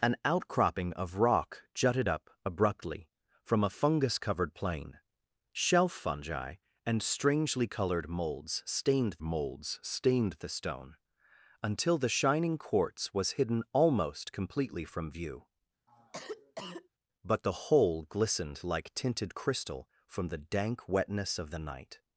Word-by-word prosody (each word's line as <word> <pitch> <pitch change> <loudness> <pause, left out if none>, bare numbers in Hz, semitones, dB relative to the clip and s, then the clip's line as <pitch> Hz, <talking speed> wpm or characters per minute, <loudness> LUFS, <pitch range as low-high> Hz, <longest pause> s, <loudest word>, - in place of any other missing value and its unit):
An 120 +1 +5
outcropping 100 - +2
of 90 +2 -6
rock 120 +2 +3
jutted 125 -4 +3
up - - -1 0.2
abruptly - - -1 0.3
from 110 -3 +3
a - - +1
fungus 145 +1 +3
covered 90 -6 -2
plain. 85 -7 -5 0.5
Shelf 180 0 +5
fungi 75 -3 -5 0.3
and 115 -2 +1
strangely 145 -2 +2
colored 90 -6 -1
molds 85 -2 -3
stained 130 -7 +1
molds 80 -2 -4
stained 120 -7 +1
the - - -8
stone - - -6 0.7
until 105 - +2
the 130 -5 +1
shining 155 +7 +3
quartz - - -1
was 95 -2 +1
hidden 115 -4 +1
almost 115 - +3
completely 95 - -4
from 80 -1 -7
view, 85 0 -9 1.8
but - - 0
the - - -3
whole 80 - +6
glistened 90 -5 -1
like 80 -2 -3
tinted 125 -3 -2
crystal 65 -1 -3 0.2
from - - -4
the 85 -1 -6
dank 100 - -3
wetness 95 0 0
of 80 -3 -7
the 85 - -6
night. 70 -4 -11
100 Hz, 125 wpm, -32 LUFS, 85-125 Hz, 1.8 s, whole